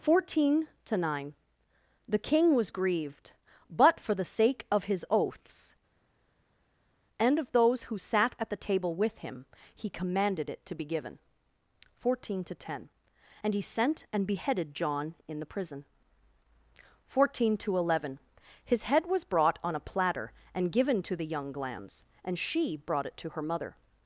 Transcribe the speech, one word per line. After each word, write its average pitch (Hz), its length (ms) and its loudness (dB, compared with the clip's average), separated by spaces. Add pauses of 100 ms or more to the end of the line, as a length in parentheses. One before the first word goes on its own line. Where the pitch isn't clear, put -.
Fourteen 311 640 4 (180)
to 208 120 -2
nine 151 380 -4 (720)
The 196 80 2
king 311 380 4
was 226 160 2
grieved, 170 640 -2 (360)
but 254 300 4
for - 160 -2
the 180 100 -2
sake 240 460 0
of 208 140 0
his 185 260 -2
oaths, - 640 -2 (1400)
and 254 180 4
of 294 140 -2
those 233 340 4
who 208 140 -6
sat 220 400 2
at 226 100 -4
the 202 60 -4
table 185 400 -2
with 202 240 0
him, 127 260 -10 (300)
he - 140 -8
commanded 180 600 -2
it - 180 -10
to 185 80 -8
be 151 100 -6
given, 147 340 -6 (760)
fourteen 220 480 -2
to - 100 -10
ten 135 360 -10 (520)
and 214 120 0
he 202 60 0
sent 247 520 0
and 202 120 0
beheaded 180 480 -2
John 151 420 -2 (120)
in 151 140 -6
the 156 60 -6
prison. 151 360 -8 (1200)
Fourteen 247 520 2
to 190 200 -2
eleven 165 440 0 (420)
His 240 220 0
head 311 220 2
was 370 180 0
brought 160 400 2
on 170 100 -2
a 147 60 -4
platter, 170 500 -2 (240)
and 180 160 0
given 233 320 2
to 180 140 -4
the 160 100 -4
young 143 260 -6
glams: 127 520 -8 (180)
and 180 160 -4
she 262 380 -2
brought 147 300 -2
it - 100 -10
to 160 140 -8
her 156 120 -6
mother. 156 320 -4 (320)